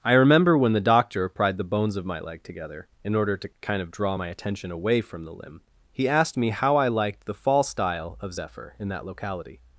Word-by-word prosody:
I 120 - +3
remember 155 +6 +8
when 120 -5 +4
the 105 - +2
doctor 115 -4 +3
pried 100 0 -1
the - - -2
bones 105 +2 -1
of 95 -2 -6
my 90 -4 -6
leg 80 0 -12
together, - - -13 0.2
in 105 +2 -2
order 105 -2 0
to 100 +2 -11
kind 100 -2 -3
of 85 - -13
draw 95 +1 -3
my 90 -2 -6
attention 100 +2 -8
away 105 +8 0
from 85 -6 -13
the 80 - -14
limb, - - -17 0.3
he 130 0 -1
asked 160 +2 +2
me 115 -2 +1
how 135 +7 +2
I 140 -3 +4
liked 105 -3 -2
the 105 - -6
fall 135 +7 +2
style 90 -8 -4
of 95 -3 -9
Zephyr - - -11
in 100 -2 -7
that 95 -3 -7
locality. - - -10
105 Hz, 235 wpm, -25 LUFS, 95-120 Hz, 0.3 s, remember